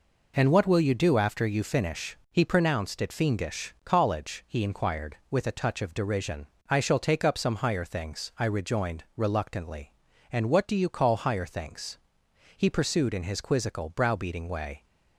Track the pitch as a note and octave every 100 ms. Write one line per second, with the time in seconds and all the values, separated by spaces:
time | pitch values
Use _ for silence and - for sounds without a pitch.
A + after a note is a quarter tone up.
0 | _ _ _ - C3+ F3 F#3 F3 D3 A#2
1 | F3 A#2+ G#2 - A2 G#2 - C#3 F2+ D#2
2 | - - _ - E3 F3+ E3 C3 G2 -
3 | G2+ - D#3 G#2+ D#2+ - - _ - F3+
4 | C3+ D#2+ D2 - _ B2+ G2+ G2 G2+ D#2+
5 | D2+ - _ C3+ A#2+ - B2 - G2 A2+
6 | G2+ G2+ - D2 D2 _ - C#3 - C#3
7 | - D#3 D#3 - B2+ G#2+ B2+ G2 E2+ F2
8 | D#2+ D2+ - - A2+ G#2 F#2 A2+ F2+ D#2+
9 | - - G#2+ G#2 G2+ G#2 E2 D#2 C#2+ _
10 | _ _ _ B2 A2 E3+ - G3+ F3+ -
11 | B2+ A2+ C3+ G#2 F2 F2+ D#2 - - -
12 | _ _ _ _ _ _ G3 - C#3+ F3+
13 | B2 G2+ E2+ G2+ - C3+ A2 - D#2+ G#2+
14 | A#2+ G#2+ F#2 E2+ E2+ E2+ D2+ C#2+ _ _
15 | _